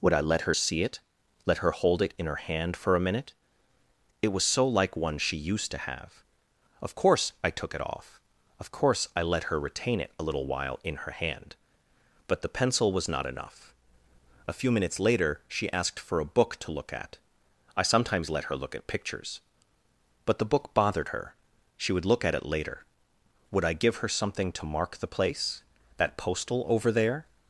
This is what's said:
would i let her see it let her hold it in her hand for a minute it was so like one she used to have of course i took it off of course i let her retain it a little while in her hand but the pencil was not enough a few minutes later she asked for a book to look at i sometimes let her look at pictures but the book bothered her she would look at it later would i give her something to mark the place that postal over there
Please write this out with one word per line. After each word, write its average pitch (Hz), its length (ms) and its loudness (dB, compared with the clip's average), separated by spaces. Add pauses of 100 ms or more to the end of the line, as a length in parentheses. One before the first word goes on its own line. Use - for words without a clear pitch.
would 87 120 6
i 73 80 4
let 78 200 2
her 82 140 2
see 80 300 0
it - 180 -4 (440)
let 87 140 2
her 82 140 2
hold 87 280 2
it - 160 0
in 87 80 -4
her 73 120 -2
hand 82 400 -4
for 95 180 2
a 87 60 4
minute 95 320 0 (880)
it 107 120 2
was 95 100 0
so 131 240 4
like 98 300 2
one 80 200 -2
she - 200 -2
used 85 340 -4
to 80 60 -6
have - 480 -10 (560)
of - 120 -8
course - 380 4 (100)
i 85 100 0
took - 220 -8
it 73 80 -6
off - 380 -10 (400)
of - 140 -12
course - 420 2
i 85 80 0
let 85 220 0
her 78 160 -2
retain 92 400 -2
it - 180 -8
a 82 40 -6
little 73 220 -2
while 67 380 -4
in 78 140 -6
her - 160 -10
hand - 420 -6 (720)
but - 140 0
the - 80 -4
pencil 123 420 2
was 95 160 0
not 69 180 -2
enough - 480 -10 (720)
a - 80 -4
few 123 200 0
minutes 98 260 2
later 95 480 4
she - 240 -4
asked - 300 -2
for - 180 -2
a 76 140 -4
book - 280 4
to - 120 -8
look 69 200 -8
at - 240 -10 (600)
i 98 60 2
sometimes 98 460 2
let 76 180 -4
her 69 100 -4
look 67 180 -8
at - 140 -10
pictures - 540 -8 (840)
but 113 140 2
the 113 60 2
book 139 280 0
bothered 104 360 2
her - 280 -8 (400)
she - 160 -4
would 87 140 0
look - 180 4
at 78 120 2
it - 100 -4
later 78 400 -4 (680)
would 95 140 2
i 82 80 2
give 113 240 4
her 104 100 -4
something 98 460 -2
to - 120 -6
mark 78 340 -2
the - 120 -6
place - 500 -2 (360)
that - 200 0
postal - 500 -2
over 113 240 4
there 117 360 0 (220)